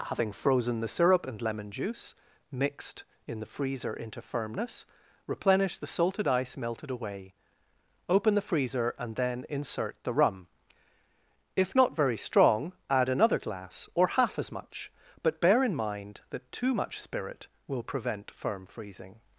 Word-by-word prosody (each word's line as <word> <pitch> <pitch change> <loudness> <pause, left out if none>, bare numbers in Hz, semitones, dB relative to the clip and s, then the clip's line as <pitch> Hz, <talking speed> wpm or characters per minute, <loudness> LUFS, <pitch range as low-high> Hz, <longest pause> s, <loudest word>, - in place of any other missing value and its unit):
Having 115 -3 -1
frozen 120 -1 +2
the 115 - -2
syrup 175 +4 +4
and 120 -4 -7
lemon 110 -2 -3
juice, 220 - -5 0.4
mixed, 140 +2 -2 0.2
in 115 - -6
the 110 - -6
freezer, 135 -1 -3
into 110 -2 -8
firmness, 120 - -4 0.4
replenish 195 -1 +3
the - - -8
salted 190 +5 +1
ice 130 0 +1
melted 120 +2 -5
away; 100 -6 -6 0.7
open 200 +4 +5
the 205 - +1
freezer 130 -6 0
and 115 -3 -6
then 125 0 -1
insert 145 -1 -3
the - - -2
rum. 95 -2 +3 1.1
If 190 +5 +2
not 260 -8 +5
very 130 -7 +3
strong, 135 +12 +5 0.2
add 130 -1 +4
another 215 - +4
glass, 95 -3 -8
or 180 +1 +5
half 255 +4 +2
as - - -4
much, - - -9 0.3
but 485 - +1
bear 205 +10 +7
in 215 - +1
mind 105 -2 -5
that 130 - -8
too 255 +1 0
much - - -2
spirit - - -6 0.2
will 130 -5 -3
prevent 115 -6 -4
firm 95 -2 -5
freezing. 100 0 -12
130 Hz, 155 wpm, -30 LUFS, 110-180 Hz, 1.1 s, bear